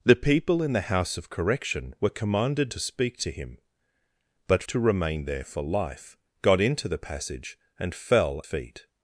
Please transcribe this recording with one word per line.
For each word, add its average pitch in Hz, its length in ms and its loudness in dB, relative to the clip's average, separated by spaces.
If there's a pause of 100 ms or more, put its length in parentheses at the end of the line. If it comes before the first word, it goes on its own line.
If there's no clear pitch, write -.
The 120 120 8
people 165 480 2
in 143 100 -2
the 104 80 2
House 92 360 0
of - 120 -12
Correction 82 680 -2
were 101 100 2
commanded 117 640 0
to 110 100 -10
speak - 400 -4
to 82 120 -6
him; 64 260 -10 (880)
but 92 200 4
to 127 120 -2
remain 82 460 2
there 69 180 -4
for - 180 -8
life, 80 540 -6 (260)
got 95 200 6
into 123 260 0
the 80 100 -2
passage, - 600 -10 (200)
and 90 160 -6
fell 78 480 2
feet. - 460 -10 (160)